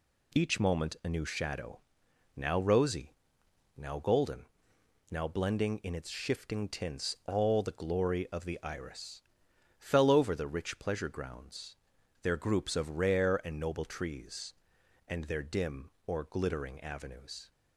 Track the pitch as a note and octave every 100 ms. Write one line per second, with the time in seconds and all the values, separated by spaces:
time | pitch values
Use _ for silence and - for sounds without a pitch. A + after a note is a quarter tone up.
0 | _ _ _ D#3 E3 - G2+ E2+ D#2 -
1 | F2 E2+ D2+ - D#2 C#2 A#1+ - _ _
2 | _ _ _ - C#2 F2+ F#2+ G#2+ C#3+ D#2+
3 | C#2 _ _ _ _ _ _ - C#2 D2
4 | G2+ B2 C#3+ B1+ - _ _ _ _ _
5 | _ E2 D#2+ F#2 F#2+ G#2 G#2+ G#2+ F2+ E2+
6 | - - - B2+ - G#2+ G2+ - F2 C#2
7 | - - - G2 G#2+ A2 G2+ - D#2+ F2+
8 | F#2 F2+ F2+ F2 F2 E2 D#2 D#2 C2 -
9 | - - _ _ _ _ _ _ - C#3
10 | C3+ D3 A#2+ D#2 D2 E2+ - - - G#2
11 | E2 D2+ C2+ A#1+ C#2 - - - _ _
12 | _ _ F2+ E2+ G#2+ G2+ - F2 D#2 D#2
13 | F#2+ F#2 F#2+ F#2+ E2+ D#2 D#2+ D#2+ D#2 -
14 | F2 C#2+ - - - _ _ _ _ _
15 | - F2 D2+ D#2 D2 G2 E2+ C#2 D2 _
16 | - E2+ D#2 F#2+ F2+ D#2+ C2+ C2+ D2+ C#2+
17 | C#2 C2 C#2 - - _ _